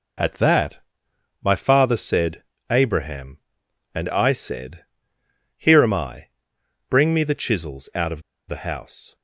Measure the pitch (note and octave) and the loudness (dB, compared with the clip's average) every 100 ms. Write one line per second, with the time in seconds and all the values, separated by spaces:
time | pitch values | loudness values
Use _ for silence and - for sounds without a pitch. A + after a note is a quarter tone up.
0 | _ - E2+ - B2+ D#3+ D2 - _ _ | _ -4 -4 0 2 2 0 -8 _ _
1 | _ _ _ _ G2 F#2+ - C3+ B2+ B2 | _ _ _ _ -2 0 4 4 4 0
2 | - F#2 E2 - _ _ _ A#2+ C3+ F2+ | 0 0 0 -4 _ _ _ 0 2 -2
3 | C2+ C#2+ C2 C2+ _ _ _ _ _ E2 | -4 -10 -12 -20 _ _ _ _ _ -6
4 | E2+ F#2 B2 C3 - B1+ C2 F2 _ _ | -4 0 0 0 -6 -10 -10 -16 _ _
5 | _ _ _ _ _ _ - D#3+ A#2 F#2 | _ _ _ _ _ _ 4 6 6 0
6 | C#2 A#1+ - _ _ _ _ _ _ C3 | -4 -10 -20 _ _ _ _ _ _ 2
7 | D#3+ E3 D3+ C#3+ - G2 D#2+ C2+ - E2+ | 2 0 -2 -4 -2 -4 -4 -12 -10 -6
8 | E2 D#2 - _ - D2+ F2 D2 G#1+ - | -4 -6 -12 _ -12 -8 -8 -8 -12 -18
9 | - _ | -18 _